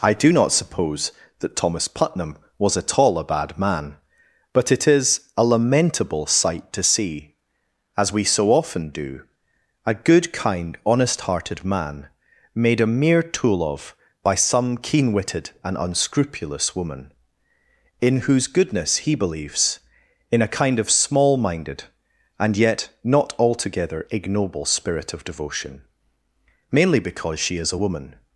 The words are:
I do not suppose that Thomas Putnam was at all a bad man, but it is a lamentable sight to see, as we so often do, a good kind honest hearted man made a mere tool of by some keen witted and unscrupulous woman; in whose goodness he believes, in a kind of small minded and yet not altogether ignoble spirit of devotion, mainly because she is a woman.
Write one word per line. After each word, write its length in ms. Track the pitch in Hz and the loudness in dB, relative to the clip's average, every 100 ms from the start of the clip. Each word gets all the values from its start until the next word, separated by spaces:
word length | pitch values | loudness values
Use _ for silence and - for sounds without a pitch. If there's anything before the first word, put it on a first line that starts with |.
I 100 | 104 | 0
do 180 | 104 151 | 4 4
not 220 | 170 90 | 4 2
suppose 580 | - - - 82 76 - _ - _ | 0 -4 -4 -4 -4 -8 _ -20 _
that 180 | - - | -8 -2
Thomas 320 | 87 82 - | -2 -2 -6
Putnam 480 | - 160 92 78 73 _ _ | -2 -4 -2 -8 -10 _ _
was 200 | 101 92 | -2 0
at 200 | - - | -2 2
all 200 | 139 85 | 2 2
a 60 | |
bad 340 | 73 78 76 78 | -4 -4 -4 -4
man, 380 | 98 82 73 73 _ _ _ _ _ | -2 -2 -6 -16 _ _ _ _ _
but 180 | 127 120 | 0 2
it 160 | 131 156 | 2 4
is 320 | 143 127 - _ - | 2 2 -2 _ 0
a 80 | |
lamentable 800 | 120 113 117 143 170 - 98 78 76 | 2 4 4 4 2 0 -4 -4 -2
sight 460 | - 90 82 - | 0 0 -4 -8
to 120 | - | -4
see, 520 | 90 - 98 73 73 _ _ _ _ _ _ - | 0 0 -2 -6 -12 _ _ _ _ _ _ -2
as 160 | 101 | 0
we 100 | 104 | 0
so 300 | 98 - 104 | 0 2 4
often 380 | 139 156 90 78 | 4 2 -8 -8
do, 320 | 73 69 65 - _ _ _ _ _ | -8 -10 -10 -18 _ _ _ _ _
a 100 | - | -4
good 380 | 110 - 170 170 | 0 6 6 4
kind 440 | - 214 90 85 - 107 | -4 -2 -2 -6 -4 2
honest 360 | 123 123 - | 2 2 0
hearted 420 | - 87 - 82 | -2 -4 -4 -6
man 420 | 92 98 76 71 71 _ _ _ _ | -2 -2 -4 -10 -16 _ _ _ _
made 260 | 113 117 117 | 0 2 4
a 140 | 110 | 2
mere 280 | 120 156 170 | 2 4 2
tool 400 | 165 - 123 92 | 0 0 0 2
of 320 | 80 71 - _ _ _ | 0 -4 -12 _ _ _
by 140 | 98 95 | 0 0
some 400 | - 123 123 120 | 2 2 0 -4
keen 360 | - 156 131 | 0 2 2
witted 380 | 101 95 85 - _ | 0 -2 -8 -10 _
and 120 | - 95 | -6 -4
unscrupulous 1000 | 90 87 - - 143 - 76 71 - 92 | -4 -4 -2 0 -2 -4 -10 -6 -4 -4
woman; 360 | 85 67 69 _ _ _ _ _ _ _ _ _ | -6 -8 -14 _ _ _ _ _ _ _ _ _
in 200 | 123 131 | 2 2
whose 260 | - 135 127 | 2 2 2
goodness 520 | 170 190 98 78 - | 0 0 -2 -2 -2
he 180 | - 156 | -2 0
believes, 640 | 92 78 73 - - - _ _ _ _ _ | -2 -4 -8 -2 -4 -4 _ _ _ _ _
in 100 | 117 | 0
a 160 | 107 - | 2 0
kind 220 | 139 120 | 0 2
of 140 | 104 | 0
small 440 | - - 143 143 135 | 0 2 2 4 4
minded 480 | 101 82 71 69 - _ _ _ _ _ | 0 -4 -8 -12 -14 _ _ _ _ _
and 180 | 107 101 | 0 4
yet 320 | 113 110 - _ | 2 2 -8 _
not 320 | 117 143 - - | 2 2 2 2
altogether 680 | 120 117 - 95 85 80 - | 2 2 -4 -4 -4 -6 -6
ignoble 520 | 110 95 104 98 73 | -6 -2 -2 -2 -4
spirit 480 | 73 - - 82 76 | -4 -4 -2 -4 -6
of 120 | 80 | -12
devotion, 580 | - 80 73 - 73 67 _ _ _ _ _ _ _ _ _ | -12 -10 -8 -8 -10 -14 _ _ _ _ _ _ _ _ _
mainly 300 | 135 151 135 | 2 4 2
because 400 | 90 - 85 80 | 0 -6 -6 -4
she 160 | - 87 | -4 -4
is 160 | 80 | -4
a 60 | 90 | -2
woman. 400 | 101 80 67 - _ | -2 -4 -10 -20 _